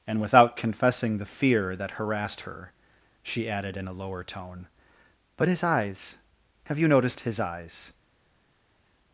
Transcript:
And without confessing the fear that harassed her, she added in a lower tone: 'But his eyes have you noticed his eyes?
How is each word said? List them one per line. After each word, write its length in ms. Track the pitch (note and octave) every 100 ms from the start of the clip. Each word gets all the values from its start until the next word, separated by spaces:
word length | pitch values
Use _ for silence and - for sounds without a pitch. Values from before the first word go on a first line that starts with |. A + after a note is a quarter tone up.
| -
And 120 | A2
without 380 | G#2 B2+ A#2+ -
confessing 600 | A2+ G#2 B2+ - A#2 G#2+
the 80 |
fear 500 | G2+ - C3+ A#2 F#2+
that 160 | F#2 G2
harassed 500 | - G#2+ G#2+ G#2+ -
her, 300 | G2 - - _ _ _ _ _
she 280 | - A#2+ A2+
added 280 | G2+ G2 F#2+
in 100 | F#2+
a 60 |
lower 300 | F#2 F#2+ F#2
tone: 440 | F2 G2 F#2 F2+ F2+ _ _ _ _ _ _ -
'But 100 | E3+
his 160 | F3+
eyes 520 | F3 D3 G#2 F#2+ - - _ _ _ _
have 160 | - D3
you 80 | E3
noticed 320 | C#3 B2 -
his 200 | B2 G#2+
eyes? 540 | F#2+ F2 E2+ - - - _ _ _ _ _ _ _ _ _ _ _